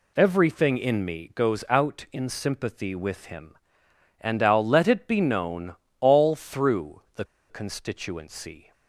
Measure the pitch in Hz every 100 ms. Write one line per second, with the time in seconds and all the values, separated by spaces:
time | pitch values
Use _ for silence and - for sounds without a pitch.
0 | _ - 190 190 165 - 147 127 127 110
1 | 90 82 85 - 113 107 - 127 147 -
2 | - 139 127 - 143 135 120 - 98 92
3 | 98 92 - 82 78 _ _ _ _ _
4 | _ _ 110 113 107 110 110 147 175 233
5 | - 208 160 107 87 85 87 - _ _
6 | 131 143 156 156 - 135 139 104 76 -
7 | _ - 101 _ _ - 104 - - 98
8 | - 82 78 - - 78 _ _